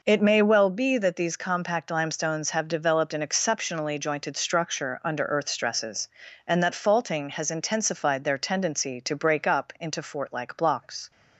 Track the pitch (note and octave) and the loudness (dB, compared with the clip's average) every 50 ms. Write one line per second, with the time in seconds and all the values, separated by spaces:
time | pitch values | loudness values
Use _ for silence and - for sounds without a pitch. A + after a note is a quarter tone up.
0 | _ - G#3 F#3 G#3+ G#3 G#3+ G#3+ G#3 G#3 A3 G#3 G3+ F#3+ F3+ G3+ C4 C4+ C4 B3 | _ 4 4 6 6 6 6 6 6 8 8 8 6 6 4 0 2 2 2 2
1 | G3 F#3 F3 - F3 E3+ D3+ - - F#3+ F3+ F3+ F3 F3 E3+ E3 - - E3+ D#3+ | 2 0 0 2 -2 -2 -2 -4 -2 -2 -2 -2 -2 -2 -4 -4 -4 -2 -2 0
2 | D#3+ D#3+ - - E3+ D#3+ D#3 D#3 D3+ - - D#3+ D#3+ D#3+ E3+ D#3 D#3 E3+ D#3+ D#3+ | 0 -2 -2 -2 -2 -2 0 -2 -2 -2 -2 -2 -2 -2 -4 0 2 2 4 4
3 | D#3+ D#3+ D#3+ D3+ D3+ C#3+ - - - A3+ A3 - - - F3+ D#3+ D3+ D3+ D3 D3 | 2 0 -2 -6 -4 -2 -2 0 0 0 0 0 -2 -6 -4 -4 -2 -4 -4 -4
4 | - D#3 D3 C#3+ - D3+ C#3+ - - - - E3+ E3+ - - - D3 B2+ B2+ - | -4 -4 -4 -4 -6 -8 -6 -6 -4 0 0 0 0 0 -4 -6 -4 -6 -6 -4
5 | - E3 D#3 D3 C#3 - D3 D3 C#3 - - - B2+ A#2+ A2+ - - A2+ G2+ - | -4 -4 -2 -2 -2 0 -2 -2 -2 -4 -6 -4 -4 -2 -2 -4 -6 -6 -8 -8
6 | - _ _ - - - - - _ - E3+ F3 F3 F3 E3+ - - G#3+ G#3 A#3+ | -10 _ _ -20 -20 -20 -20 -16 _ 0 0 2 2 0 -2 0 2 4 4 4
7 | B3 - E3+ D3+ C#3+ C#3+ - - D#3 C#3 D#3+ D#3+ - - G#3+ A3 G#3 - F3+ - | 2 0 -4 -4 -4 -6 -6 -6 -4 -4 -4 -4 -4 -2 -2 -2 -2 -2 -4 0
8 | - D3 C#3 C3+ C#3 D3+ C#3 C3+ - - F#3+ F#3+ F#3+ E3 C#3+ - - C#3 B2+ B2 | 0 0 0 0 0 -2 -2 -2 -2 -4 -2 0 0 -2 -2 -2 -6 -6 -8 -8
9 | _ - D3+ C#3+ - D#3+ D#3 C#3+ - F#3 E3+ C#3+ C3 - - _ E3+ D#3+ D3 E3+ | _ -6 -4 0 2 2 2 2 2 2 0 0 0 -4 -12 _ -8 -6 -6 -6
10 | D3+ - - D3 C3+ - - B2 B2 - - - D#3+ D#3+ C#3 A#2 _ - - - | -8 -8 -6 -6 -6 -4 -6 -8 -8 -8 -4 0 2 2 2 0 _ -12 -14 -14
11 | - - _ _ _ _ _ | -14 -16 _ _ _ _ _